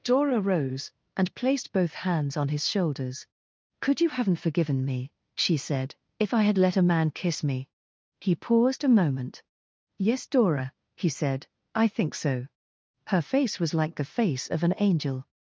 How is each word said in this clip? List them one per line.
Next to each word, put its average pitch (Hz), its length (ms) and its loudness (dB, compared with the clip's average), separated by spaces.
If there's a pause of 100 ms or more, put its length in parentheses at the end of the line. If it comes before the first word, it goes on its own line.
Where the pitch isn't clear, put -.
Dora 262 380 2
rose, 143 500 -2 (240)
and 185 200 -2
placed 262 360 -2
both 180 220 0
hands 156 420 -2
on 147 140 -2
his 147 180 -2
shoulders. 139 600 -4 (520)
"Could - 220 0
you 339 80 2
haven't 202 280 0
forgiven 147 460 0
me," 131 280 -4 (240)
she - 220 0
said, 135 380 -4 (240)
"if 214 140 -2
I 220 100 2
had 202 140 2
let 185 200 2
a 190 40 4
man 165 300 4
kiss - 320 -4
me?" 135 240 -2 (520)
He 175 160 0
paused 233 480 0
a 285 60 2
moment. 143 540 2 (540)
"Yes, 220 300 -2
Dora," 156 460 2 (220)
he 180 140 0
said, 139 380 -4 (280)
"I 226 120 2
think 170 280 -2
so." 131 320 -2 (600)
Her 180 140 2
face 262 380 -2
was 160 140 0
like 160 220 0
the 143 100 -2
face 165 440 -2
of 160 140 -2
an 170 160 2
angel. 151 480 0 (180)